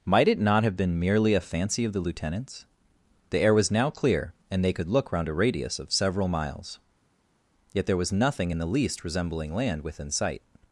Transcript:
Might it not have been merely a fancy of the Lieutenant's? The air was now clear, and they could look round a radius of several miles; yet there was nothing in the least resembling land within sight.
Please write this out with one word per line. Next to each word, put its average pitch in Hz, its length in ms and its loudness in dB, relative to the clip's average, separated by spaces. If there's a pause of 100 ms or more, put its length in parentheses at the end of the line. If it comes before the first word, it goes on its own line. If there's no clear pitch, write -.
Might 107 240 6
it 226 120 2
not 104 240 4
have 107 120 0
been 90 240 0
merely 104 360 4
a 92 40 4
fancy 98 460 -4
of 107 80 -4
the 101 60 -2
Lieutenant's? 87 640 -6 (640)
The 92 100 -2
air 107 140 6
was 104 160 4
now 120 220 0
clear, 85 420 0 (160)
and 92 160 0
they 92 80 2
could 85 160 -6
look 127 220 0
round 82 180 -2
a 78 40 -6
radius 78 440 -2
of - 160 -8
several 95 340 0
miles; 80 520 -6 (920)
yet 95 140 -2
there 95 100 2
was 90 140 0
nothing 101 400 0
in 82 80 -2
the 82 80 -2
least 110 380 -2
resembling 80 500 -4
land 92 300 -4
within 76 260 -8
sight. 82 320 -4 (300)